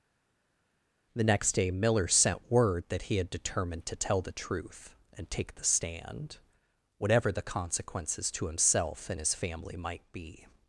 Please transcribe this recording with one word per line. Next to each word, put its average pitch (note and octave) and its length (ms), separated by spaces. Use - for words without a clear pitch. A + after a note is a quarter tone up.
The A#2 100
next G#2 300
day F#2 160
Miller G2+ 380
sent - 420
word G#2+ 380
that F#2 160
he A2 120
had F#2 140
determined F2 560
to - 100
tell G2 260
the - 100
truth - 640
and - 180
take - 260
the - 80
stand, A2 760
whatever G#2+ 340
the F#2 100
consequences - 920
to - 140
himself E2 640
and F2+ 80
his D#2 160
family E2 420
might E2+ 360
be. D#2+ 340